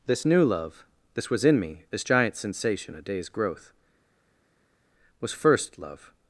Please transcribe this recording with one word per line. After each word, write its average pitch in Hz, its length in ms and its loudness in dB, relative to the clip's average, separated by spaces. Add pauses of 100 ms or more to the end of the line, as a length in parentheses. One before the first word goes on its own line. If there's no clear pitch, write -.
This - 180 -2
new 170 180 6
love 85 420 -2 (280)
this - 160 -8
was 110 140 -2
in 143 160 6
me; 80 320 -8
this 107 120 -8
giant 127 340 2
sensation - 580 -6
a - 80 -16
day's 95 280 -6
growth, 98 440 -6 (1500)
was 117 120 -6
first - 460 2
love. 73 340 -16 (180)